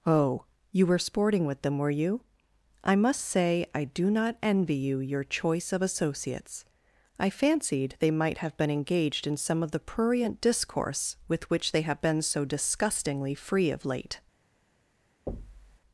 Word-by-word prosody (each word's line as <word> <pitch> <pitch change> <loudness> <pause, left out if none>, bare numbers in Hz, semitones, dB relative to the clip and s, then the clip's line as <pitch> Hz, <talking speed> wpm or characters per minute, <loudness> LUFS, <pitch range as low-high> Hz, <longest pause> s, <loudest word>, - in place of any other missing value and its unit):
"Oh, 150 -6 +3 0.3
you 190 -2 +5
were 180 0 +5
sporting 205 0 +2
with 140 -2 -4
them, 140 0 -1
were 145 +1 +1
you? 175 - -1 0.6
I 190 - +5
must 245 +8 +3
say 175 -2 +2
I 150 - -1
do 175 +8 -1
not 220 +2 +1
envy 195 -7 +2
you 135 0 -1
your 140 +1 -3
choice 165 +5 -1
of 190 0 0
associates. 175 -6 -3 0.5
I 190 - +2
fancied 195 - +1
they 160 - +4
might 155 0 0
have 160 -2 -6
been 155 -1 +1
engaged 145 +1 0
in 150 0 -1
some 165 +4 0
of 165 - -2
the 160 +1 -3
prurient 230 +3 0
discourse 230 -11 0
with 165 0 -2
which 170 - +1
they 160 -2 +2
have 145 -3 -3
been 160 -1 +1
so 150 -2 +1
disgustingly 140 -2 0
free 180 +4 +1
of - - -6
late. 130 -2 -5
160 Hz, 160 wpm, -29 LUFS, 145-190 Hz, 0.6 s, you